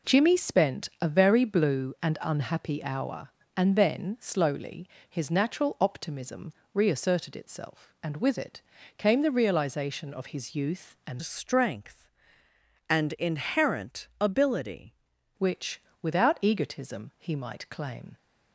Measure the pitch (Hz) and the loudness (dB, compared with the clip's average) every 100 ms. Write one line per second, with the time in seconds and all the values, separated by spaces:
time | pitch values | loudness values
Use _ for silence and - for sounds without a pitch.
0 | - 269 311 359 - - 147 131 - _ | 4 6 6 4 4 4 4 0 -10 _
1 | 170 151 190 233 240 180 151 135 131 - | 2 4 6 6 4 4 4 2 -2 -2
2 | 160 156 165 151 127 165 - 147 135 135 | -2 -2 0 -2 0 -4 -4 -6 -4 -4
3 | 127 - 165 _ _ - 185 196 180 - | -4 -8 -14 _ _ 2 4 6 4 2
4 | 175 233 - 196 151 143 - - 180 - | -6 -8 -6 0 0 0 -8 -12 -16 -20
5 | _ 175 147 175 220 - 285 - 196 - | _ -6 0 0 0 -2 -4 0 -2 0
6 | - 139 127 98 - - _ 196 214 - | -10 -10 -10 -12 -14 -16 _ 0 0 2
7 | - 175 - - - - - - - _ | 0 0 -2 -14 -14 -14 -14 -16 -20 _
8 | 156 147 254 - - - _ - - - | -8 0 0 0 -8 -14 _ -20 -20 0
9 | 214 254 302 247 220 170 143 151 143 - | 2 4 2 2 2 2 0 -4 -4 -6
10 | 143 135 - 143 - 151 139 180 - _ | -10 -12 -8 -8 -6 -4 -2 -4 -10 _
11 | - 123 - - - 254 240 107 - - | -10 -8 -8 -10 -2 2 2 -2 -12 -20
12 | _ _ _ _ _ _ _ _ - 160 | _ _ _ _ _ _ _ _ -2 0
13 | 151 - 170 156 - - 302 131 101 - | 0 -2 -2 -2 -2 0 2 0 -6 -14
14 | - _ 208 190 285 202 117 87 117 _ | -16 _ 0 2 2 0 -6 -12 -16 _
15 | _ _ _ _ 190 180 - - _ _ | _ _ _ _ -2 -2 -8 -10 _ _
16 | 165 160 240 - 202 208 143 - 127 101 | -2 2 2 4 2 2 -2 -6 -10 -10
17 | 113 _ - 151 123 - - - 143 117 | -12 _ -6 -6 -6 -10 -14 -10 -8 -10
18 | - - _ _ _ | -14 -20 _ _ _